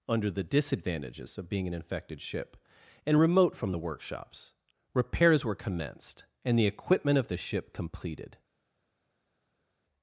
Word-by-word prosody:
Under 110 Hz, -3 st, +1 dB
the 95 Hz, +1 st, -3 dB
disadvantages 90 Hz, -, -2 dB
of 90 Hz, -3 st, -9 dB
being 95 Hz, -2 st, -2 dB
an 90 Hz, -, -5 dB
infected 85 Hz, -1 st, -7 dB
ship -, -, -7 dB, 0.5 s
and 150 Hz, +1 st, +6 dB
remote 175 Hz, +2 st, +6 dB
from 95 Hz, -6 st, -3 dB
the 85 Hz, -, -2 dB
workshops, 80 Hz, -4 st, -9 dB, 0.4 s
repairs 150 Hz, +5 st, +5 dB
were 110 Hz, -4 st, -1 dB
commenced, 85 Hz, -, -7 dB, 0.2 s
and 120 Hz, -1 st, +3 dB
the 110 Hz, -, +6 dB
equipment 145 Hz, -, +3 dB
of 130 Hz, -, 0 dB
the 90 Hz, -, -3 dB
ship -, -, -5 dB
completed. 80 Hz, -1 st, -8 dB
105 Hz, 140 wpm, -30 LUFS, 85-145 Hz, 0.5 s, and